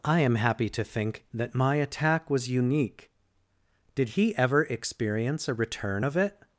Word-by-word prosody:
"I 155 +2 +4
am 125 -4 +4
happy 115 0 +1
to 115 +2 -3
think 110 +1 -5
that 120 +1 -4
my 130 +2 +3
attack 155 +2 +1
was 130 -3 0
unique. 125 0 0 0.8
Did 135 -4 0
he 210 - +2
ever 140 +4 +4
experience 120 +3 -3
a 140 - 0
return 105 -2 -3
of 140 +4 -1
it?" 200 +2 0
130 Hz, 165 wpm, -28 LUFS, 115-150 Hz, 0.8 s, I